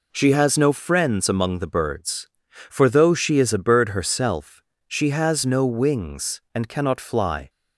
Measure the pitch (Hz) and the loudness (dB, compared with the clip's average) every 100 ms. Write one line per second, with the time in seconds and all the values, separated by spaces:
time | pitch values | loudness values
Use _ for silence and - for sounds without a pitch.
0 | _ - 139 143 147 151 147 - - 175 | _ 0 2 4 2 4 2 0 -2 0
1 | 156 101 - 95 92 90 85 85 78 71 | 2 0 0 0 0 -2 -4 -2 -4 -6
2 | - - - _ _ - - - 135 135 | -10 -12 -14 _ _ -20 -16 2 4 6
3 | 170 170 - 147 123 104 104 120 113 98 | 4 2 0 2 2 0 2 2 2 -4
4 | 87 - 123 82 - - _ _ _ - | -6 -2 -2 -2 -8 -20 _ _ _ -4
5 | 147 143 160 156 131 131 131 117 139 131 | -2 0 -2 0 0 0 0 0 0 0
6 | 82 71 - - _ 117 113 147 143 131 | -6 -8 -10 -10 _ -8 -6 -4 -2 -4
7 | - 117 92 76 67 _ _ | -4 -2 -2 -4 -10 _ _